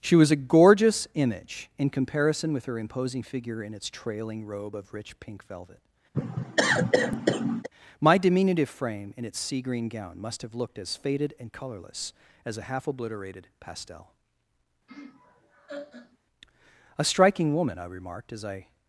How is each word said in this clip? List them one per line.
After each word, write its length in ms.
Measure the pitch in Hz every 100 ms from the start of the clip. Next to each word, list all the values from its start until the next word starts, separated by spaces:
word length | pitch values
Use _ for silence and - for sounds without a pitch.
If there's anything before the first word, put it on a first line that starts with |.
She 120 | -
was 160 | 170 151
a 40 |
gorgeous 720 | 147 131 160 185 208 220 - -
image. 560 | 156 131 92 - - - -
In 140 | 139
comparison 600 | 139 131 151 147 151 160
with 140 | 139
her 140 | - 113
imposing 420 | 110 127 127 127
figure 420 | 110 131 117 113
in 120 | 104
its 140 | 104 -
trailing 540 | - 120 107 110 110
robe 320 | 107 101 104
of 200 | 104 98
rich 220 | 107 - -
pink 260 | - 101
velvet, 340 | - 90 87 - _ _ _ - - - - - - 880 - - - - - - - - - _ - -
my 160 | 151 190
diminutive 520 | 185 180 190 175 135
frame 440 | - 127 104 101 127
in 80 |
its 160 | 117 -
sea 220 | - 135
green 260 | 127 120 113
gown 320 | 110 92 85
must 220 | 107 -
have 120 | 117
looked 240 | 117 117 -
as 200 | 92 -
faded 360 | 139 139 147 -
and 140 | 117
colorless 580 | - 135 104 - - - _ - _
as 140 | 123 110
a 60 |
half 220 | 107 131 151
obliterated 640 | 135 113 107 95 95 - _
pastel. 500 | - 82 - 82 82 _ _ _ _ _ _ _ _ 285 262 _ _ _ _ _ _ 285 294 240 - _ _ _ - _ _ _ _ -
"A 40 |
striking 520 | 147 - 190 196 156 151
woman," 240 | 151 87
I 60 | 87
remarked 460 | 92 90 90 -
as 140 | 110 104
I 220 | 95 95 _